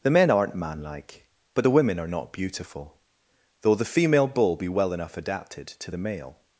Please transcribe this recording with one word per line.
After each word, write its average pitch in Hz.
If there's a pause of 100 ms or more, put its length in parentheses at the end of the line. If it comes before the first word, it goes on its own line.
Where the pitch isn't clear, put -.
The 135
men 170
aren't 101
manlike, 76 (260)
but 123
the 127
women 127
are 82
not 85
beautiful, 90 (640)
though 107
the 107
female 147
Bull 110
be 90
well 92
enough 87
adapted 90
to -
the 87
male. 90 (220)